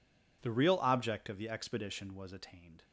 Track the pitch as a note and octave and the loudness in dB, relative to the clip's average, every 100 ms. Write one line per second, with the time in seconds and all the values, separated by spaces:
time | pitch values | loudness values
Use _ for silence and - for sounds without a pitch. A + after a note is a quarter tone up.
0 | _ _ _ _ B2 A2+ D#3 F#3+ C3 B2+ | _ _ _ _ -2 4 6 6 4 2
1 | A#2 G#2 - G2 A2 A2+ - A2+ G2+ - | 2 -4 -6 -8 -6 -6 -4 -4 -4 -8
2 | G2 F#2+ F#2+ F#2+ - F2+ E2+ D#2+ _ | -10 -10 -12 -12 -16 -18 -20 -20 _